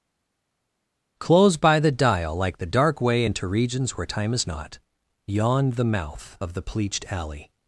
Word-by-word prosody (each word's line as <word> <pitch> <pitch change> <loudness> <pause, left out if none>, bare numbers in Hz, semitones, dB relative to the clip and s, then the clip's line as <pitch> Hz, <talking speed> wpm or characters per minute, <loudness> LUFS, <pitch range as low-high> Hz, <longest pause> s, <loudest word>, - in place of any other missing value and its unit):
Close 180 +1 +6
by 155 0 +5
the 155 0 +3
dial, 100 - +1
like 95 -1 -3
the 95 - -8
dark 150 - +1
way 120 -1 +2
into 100 -3 -3
regions 120 +6 -2
where - - -8
time 105 +3 -4
is 120 - 0
not, 80 -3 -10 0.5
yawned 125 +6 0
the 125 0 -1
mouth 100 -10 -5
of 90 -3 -8
the 95 - -7
pleached 105 -1 -5
alley. 75 -5 -9
110 Hz, 165 wpm, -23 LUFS, 95-130 Hz, 0.5 s, Close